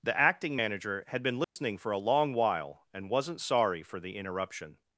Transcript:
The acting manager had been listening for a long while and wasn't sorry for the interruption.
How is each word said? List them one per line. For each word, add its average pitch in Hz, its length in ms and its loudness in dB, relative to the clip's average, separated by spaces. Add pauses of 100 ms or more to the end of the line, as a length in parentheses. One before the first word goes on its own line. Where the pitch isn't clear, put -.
The 117 160 0
acting 151 380 2
manager 104 540 -2
had 127 160 -4
been 123 160 0
listening 117 360 -2
for 110 140 -6
a 101 80 0
long 135 340 2
while 90 600 0
and 98 160 -8
wasn't 139 300 -2
sorry 101 420 2
for 95 160 -12
the 92 180 -10
interruption. 92 640 -6 (200)